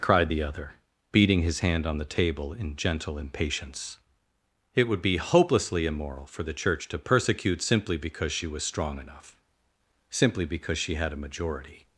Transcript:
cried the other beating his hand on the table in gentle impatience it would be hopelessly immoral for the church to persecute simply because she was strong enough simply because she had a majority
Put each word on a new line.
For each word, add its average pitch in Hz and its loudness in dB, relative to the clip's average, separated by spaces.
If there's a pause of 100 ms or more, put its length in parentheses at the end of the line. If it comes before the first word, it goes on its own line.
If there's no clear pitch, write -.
cried 87 4
the 78 0
other 73 -6 (380)
beating 98 6
his 82 0
hand 82 2
on 78 -2
the 76 -4
table 73 -2
in 87 -8
gentle 80 -2
impatience 73 -6 (760)
it 123 4
would 107 0
be 92 2
hopelessly 117 4
immoral 73 -4
for - -10
the 76 -4
church 82 0
to 85 -6
persecute 104 2
simply 101 0
because 78 -4
she - -4
was 76 -8
strong 73 -4
enough - -20 (720)
simply 104 2
because 85 -4
she 90 -4
had 80 -2
a 71 -10
majority 73 -8 (120)